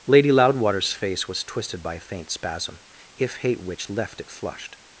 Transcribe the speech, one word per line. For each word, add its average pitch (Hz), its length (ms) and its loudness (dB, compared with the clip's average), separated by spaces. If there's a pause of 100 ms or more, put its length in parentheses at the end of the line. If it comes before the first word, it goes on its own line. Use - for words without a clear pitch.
Lady 143 240 8
Loudwater's 127 640 4
face 95 340 -4
was - 160 -8
twisted 92 400 -8
by 85 120 -6
a 87 40 -12
faint 87 320 -12
spasm - 480 -8 (380)
if 123 200 -2
hate 123 240 -2
which 90 260 -8
left 101 320 -6
it - 120 -14
flushed. - 460 -10 (240)